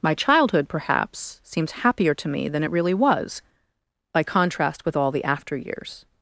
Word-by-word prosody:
My 155 -1 +2
childhood 255 - +4
perhaps - - -3
seems 160 -2 -4
happier 205 -11 +2
to 155 - -7
me 145 - -3
than 150 +1 -2
it 155 - -1
really 175 +1 +1
was, 275 +8 +1 0.7
by 160 -1 +3
contrast 180 -5 0
with 165 - -2
all 140 -2 +1
the - - -3
after 145 +1 -2
years. 130 - -10
160 Hz, 175 wpm, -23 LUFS, 150-185 Hz, 0.7 s, childhood